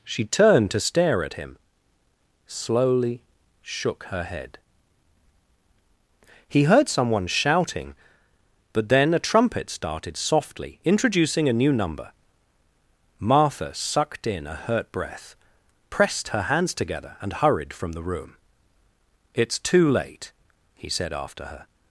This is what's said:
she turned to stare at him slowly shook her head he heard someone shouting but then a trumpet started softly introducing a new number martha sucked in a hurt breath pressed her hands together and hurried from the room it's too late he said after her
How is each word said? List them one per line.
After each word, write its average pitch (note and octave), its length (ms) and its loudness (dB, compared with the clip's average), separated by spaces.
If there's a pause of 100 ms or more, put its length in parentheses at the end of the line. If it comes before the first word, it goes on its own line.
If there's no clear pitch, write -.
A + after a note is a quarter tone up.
she - 220 -4
turned D#3+ 460 4
to A2 80 -2
stare C#3+ 440 0
at C#2+ 120 -8
him C#2 220 -14 (880)
slowly B2 720 0 (400)
shook - 440 -6
her F2+ 180 -6
head E2 360 -12 (1900)
he C#3+ 160 4
heard A3 260 6
someone A2 380 0
shouting A2+ 680 -2 (800)
but A2 160 -2
then C#3 240 6
a E3 60 2
trumpet - 500 2
started D#2+ 480 -8
softly - 680 -4
introducing E3+ 640 2
a A#2 120 2
new C#3 120 4
number E2 400 -4 (1080)
martha A#2+ 540 2
sucked - 540 -4
in E2+ 200 -4
a D2+ 80 -10
hurt - 360 -4
breath - 440 -10 (540)
pressed - 400 0
her G#2 140 -2
hands D#3+ 300 0
together D#2+ 480 -8
and G2 120 -6
hurried F#2 400 0
from E2+ 200 -8
the E2 100 -10
room D#2+ 320 -8 (960)
it's - 260 -2
too F3 300 4
late F#2 440 -4 (420)
he - 140 -16
said E2 240 -6
after C#2+ 320 -10
her D2+ 220 -16 (220)